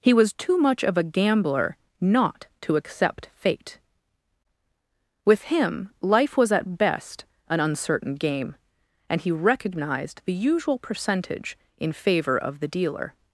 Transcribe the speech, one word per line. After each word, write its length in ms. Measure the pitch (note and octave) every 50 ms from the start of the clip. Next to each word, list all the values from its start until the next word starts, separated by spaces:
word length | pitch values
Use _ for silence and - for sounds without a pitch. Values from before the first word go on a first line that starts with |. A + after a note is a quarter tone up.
He 120 | - B3+ B3
was 200 | A3+ A3 G#3 -
too 240 | - - - F4+
much 260 | F4+ D4 C#4 C4 - -
of 140 | - F3+
a 60 | F3 E3+
gambler 720 | D#3+ - F#3 G3 G#3 A3 A3 F#3 D3+ C#3 C3+ - E2+ - _ _ _ _ _
not 460 | F3+ F#3 G#3 C4 A3+ - - _ - _ _ _
to 140 | - - D#3
accept 540 | D3+ - - - - F#3 - - - - - _
Fate. 420 | _ - F#3+ - - _ - - - _ _ _ _ _ _ _ _ _ _ _ _ _ _ _ _ _ _ _ _ _ _ _ _ _ _ _ _ _
With 200 | G3+ G#3+ - -
him 480 | - D#4+ E4+ B3+ E3+ - - F#3+ G3 _ _
life 340 | - F#3 G#3 A3+ C#4+ C#4+ -
was 160 | C#4 A#3+ G#3+
at 280 | G#3 - - F#3+ F3 -
best 460 | G#3+ F3+ - - - - - - - _ _ _ _
an 120 | _ E3 E3
uncertain 560 | D3+ D3+ D3+ - - - D#3 - - C3+ C#3
game, 400 | C#3 - D3+ C#3 C#3 B2+ - C#3 _ _ _ _ _ _ _ _ _ _
and 140 | _ - F3
he 100 | - F3+
recognized 920 | E3 D#3 E3 A3 C4 - - G3+ F3+ D#3+ C#3+ D3 C#3 C3 C#3+ - - - _
the 80 | - F#3
usual 460 | F3+ G#3+ C#4 E4 E4+ - D#4 C4+ B3
percentage 760 | - - G#3+ - - - G3 F#3 F3+ - - - - - - _ _ _ _
in 160 | _ - D#3+
favor 460 | D#3 - - G3+ F#3 E3 D#3 C3+ C3 -
of 220 | - C3 C#3+ C#3+
the 80 | D3 D3+
dealer. 460 | - F3+ F3+ D#3 C#3+ - - - _ _ _ _